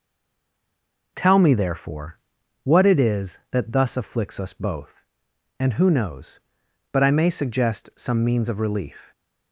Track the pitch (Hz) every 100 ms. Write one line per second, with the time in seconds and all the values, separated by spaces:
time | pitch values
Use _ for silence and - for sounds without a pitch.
0 | _ _ _ _ _ _ _ _ _ _
1 | _ - 180 196 170 113 92 82 - 73
2 | 76 - _ _ _ _ 127 170 196 160
3 | 117 104 95 - _ 127 110 131 131 -
4 | - 120 104 - 95 - 104 78 71 _
5 | _ _ _ _ _ _ 135 110 185 143
6 | 98 69 71 - _ _ _ _ _ 139
7 | 139 147 170 - 131 131 117 107 - -
8 | - 117 117 120 113 104 107 104 73 -
9 | - _ _ _ _